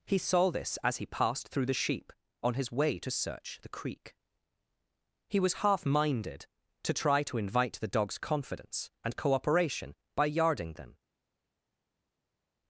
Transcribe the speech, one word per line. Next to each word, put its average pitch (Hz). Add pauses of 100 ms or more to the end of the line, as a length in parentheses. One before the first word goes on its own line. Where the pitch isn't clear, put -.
He 196
saw 180
this 80
as 127
he -
passed -
through 131
the 135
sheep - (300)
on 120
his 127
way 123
to -
search -
the -
creek. - (1120)
He 202
was 185
half 202
minded 135 (360)
to 160
try 147
to -
invite 110
the 110
dog's 104
confidence - (140)
and 117
cooperation 147 (220)
by 147
yarding 151
them. 65 (1700)